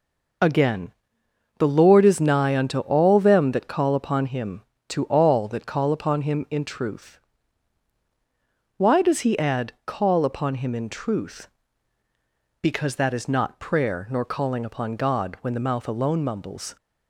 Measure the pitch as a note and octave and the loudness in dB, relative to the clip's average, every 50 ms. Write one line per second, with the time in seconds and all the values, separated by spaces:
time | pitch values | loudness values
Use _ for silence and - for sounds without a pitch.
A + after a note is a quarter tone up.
0 | _ _ _ _ _ _ _ _ F#3 E3+ C#3+ D#3+ C#3+ B2+ A2 F#2+ F2 - _ _ | _ _ _ _ _ _ _ _ 0 2 4 2 2 2 0 -4 -8 -12 _ _
1 | _ _ _ _ _ _ _ _ _ _ _ _ D#3 D3 C#3+ D3+ E3 F#3 G3 G3+ | _ _ _ _ _ _ _ _ _ _ _ _ 0 2 4 6 8 8 8 8
2 | G3 G3+ F#3 - D#3 D3+ C#3+ C#3+ C#3 C#3 C3+ C3+ C3+ C3 - C3 - - C#3 D3 | 8 6 4 4 2 2 2 2 2 0 0 0 -2 -2 -2 -6 -2 0 2 4
3 | E3+ F#3 G3+ G#3 F#3+ G#3 G3+ F#3 D3 C3+ B2 A#2+ - - - - C#3+ C#3 C#3 C#3 | 4 6 4 6 6 6 6 6 4 2 0 -2 -6 -4 -4 -2 0 0 0 -2
4 | - - C#3+ C3+ C3+ B2+ B2+ C3 A#2 G2+ F2+ - _ _ _ _ _ _ - D3 | -2 -2 -2 -2 -2 -4 -6 -6 -6 -8 -10 -12 _ _ _ _ _ _ -6 -6
5 | C3+ - - D3 E3 D#3+ C#3 A#2 G#2 G#2 B2+ A2+ - - - C#3+ C#3 C#3+ D3+ D3+ | -4 0 2 4 4 4 4 2 0 -4 -8 -8 -8 -6 -4 -2 0 0 -2 -2
6 | - D3+ D3 D3 C#3 D3+ D3+ D3+ C#3+ _ D3+ D3 D3 - - - C3+ A2 G2+ - | -2 -2 -2 -2 -2 -4 -4 -4 -4 _ -6 -6 -6 -8 -8 -6 -6 -6 -6 -10
7 | - - _ _ _ _ _ _ _ _ _ _ _ _ _ _ _ _ _ _ | -18 -20 _ _ _ _ _ _ _ _ _ _ _ _ _ _ _ _ _ _
8 | _ _ _ _ _ _ _ _ _ _ _ _ _ _ _ _ F#3+ G#3+ C4+ F4 | _ _ _ _ _ _ _ _ _ _ _ _ _ _ _ _ 2 4 4 4
9 | - F4+ D#4 - - A#3 G#3+ - D#3 D3 C3 B2 B2 A#2 _ _ _ - - - | 4 2 0 2 0 0 0 0 0 0 0 -2 -4 -6 _ _ _ -14 -4 0
10 | G#3 G3 F3+ E3+ D3+ C3 - - D3+ C#3 C3+ B2 C3+ B2+ A#2+ A#2 A#2 G#2+ - - | 2 2 4 2 2 0 -2 -2 -4 -4 -4 -4 -6 -6 -4 -6 -6 -8 -10 -8
11 | - - A3 D#3+ G2+ G#2 - - - _ _ _ _ _ _ _ _ _ _ _ | -4 -4 -2 -2 -4 -8 -14 -20 -20 _ _ _ _ _ _ _ _ _ _ _
12 | _ _ _ _ _ _ _ _ _ _ _ _ - D#3+ - - D3+ C#3+ B2+ - | _ _ _ _ _ _ _ _ _ _ _ _ -4 -4 -2 -2 -6 -6 -2 -2
13 | C3+ C3 B2 A#2+ - - C3+ C3 A2+ - _ _ - - - D#3 C#3 A2+ F#2 F2 | -2 -2 -2 -4 -4 -2 -2 -2 -2 -4 _ _ -8 -2 -2 0 0 -2 -4 -6
14 | F#2+ G#2+ C3 B2 B2 _ - - C#3+ C3 B2+ A#2+ A#2 A2 - - A#2 A2 A2+ G#2+ | -8 -6 -6 -6 -6 _ -6 -6 -4 -4 -4 -6 -6 -8 -8 -8 -8 -6 -6 -4
15 | C3+ C3+ C3 A#2 F#2+ F#2 - - - B2+ A#2+ A#2+ A#2+ C3 B2+ A#2+ - - A2 A2+ | -2 -2 -2 -2 -4 -6 -10 -10 -8 -8 -6 -4 -4 -4 -4 -4 -6 -6 -6 -4
16 | B2+ C#3+ D#3+ E3 D3+ C3 A2 G2+ F#2 G2 F#2+ - - - - _ _ _ _ _ | -2 -2 -2 -2 -4 -4 -6 -8 -12 -14 -14 -14 -14 -16 -16 _ _ _ _ _
17 | _ | _